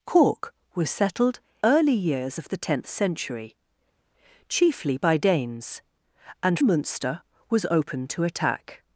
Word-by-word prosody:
Cork 355 +6 +4 0.2
was 170 -4 -1
settled 240 +5 +1 0.2
early 285 +4 +5
years 145 - -2
of 165 - -9
the 195 - -4
tenth 145 -7 -2
century, 125 - -4 0.9
chiefly 275 - +2
by 160 +2 +3
Danes, 130 -10 -1 0.6
and 185 -2 +2
Munster 160 - +1 0.3
was 225 -2 +2
open 145 -5 0
to 170 +4 -2
attack. 170 - -3
170 Hz, 120 wpm, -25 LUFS, 135-210 Hz, 0.9 s, early